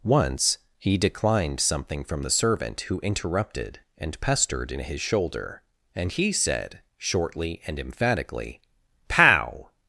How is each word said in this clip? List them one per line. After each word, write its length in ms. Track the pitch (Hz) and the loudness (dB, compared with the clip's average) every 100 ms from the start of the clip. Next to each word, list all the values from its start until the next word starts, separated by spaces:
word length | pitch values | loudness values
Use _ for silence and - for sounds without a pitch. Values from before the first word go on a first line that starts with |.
Once, 540 | - 143 67 67 - - _ _ | 4 4 4 0 0 -2 _ _
he 200 | 98 98 | 0 2
declined 640 | 92 - 107 110 78 69 | 2 2 0 2 0 0
something 440 | - 76 67 73 | 0 -2 -4 -8
from 200 | 67 76 | -4 -6
the 80 | 67 | -2
servant 520 | - 113 110 57 - | 0 2 0 -2 -8
who 180 | - 92 | -6 -4
interrupted 760 | 104 104 90 90 110 67 53 - _ _ | -2 -2 -2 -2 -2 -6 -8 -10 _ _
and 220 | 78 - | -8 -4
pestered 500 | - 135 - 64 64 | -2 0 0 -2 -4
in 80 | 67 | -8
his 220 | 71 71 | -8 -8
shoulder, 600 | - 110 85 58 - - _ _ _ | 0 0 0 -4 -10 -14 _ _ _
and 200 | 92 90 | -6 -4
he 200 | - 208 | 0 0
said, 480 | 185 - 62 50 - _ _ | 0 0 -2 -6 -14 _ _
shortly 640 | - 95 82 - 82 82 - | -2 0 0 -2 -6 -6 -8
and 140 | 73 | -8
emphatically, 800 | 65 - 120 110 67 58 57 - _ _ _ _ _ | -8 -2 0 0 -4 -8 -8 -12 _ _ _ _ _
"Pow!" 640 | - 160 87 58 - - _ | 8 8 8 2 -10 -20 _